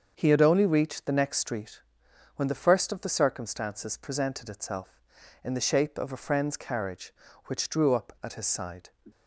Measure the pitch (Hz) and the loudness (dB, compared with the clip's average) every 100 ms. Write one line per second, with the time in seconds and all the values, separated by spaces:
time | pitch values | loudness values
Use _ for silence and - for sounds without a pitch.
0 | _ - 156 147 151 185 202 156 156 - | _ 0 4 6 6 6 4 4 2 -4
1 | - 139 139 - - 113 107 - _ _ | -2 0 0 -4 -4 -6 -8 -20 _ _
2 | _ _ _ - 139 135 - 185 - 196 | _ _ _ -4 -2 0 4 4 2 -6
3 | 185 - 139 - 110 - 107 101 107 - | -6 0 0 0 -10 -6 -6 -6 -10 -10
4 | - 135 135 131 113 101 - 95 92 _ | -8 -4 -4 -6 -12 -12 -6 -6 -8 _
5 | _ _ - _ - 127 - 139 147 - | _ _ -20 _ -6 -4 0 0 0 -4
6 | 135 131 - 143 147 - - 120 98 90 | -8 -8 -2 0 0 -6 -6 -4 -4 -8
7 | - _ - - - 127 - 160 151 123 | -16 _ -20 -20 -8 -6 -4 2 2 2
8 | - - 117 - 107 - 90 87 - _ | -2 -12 -12 -8 -6 -6 -8 -12 -20 _
9 | - _ | -20 _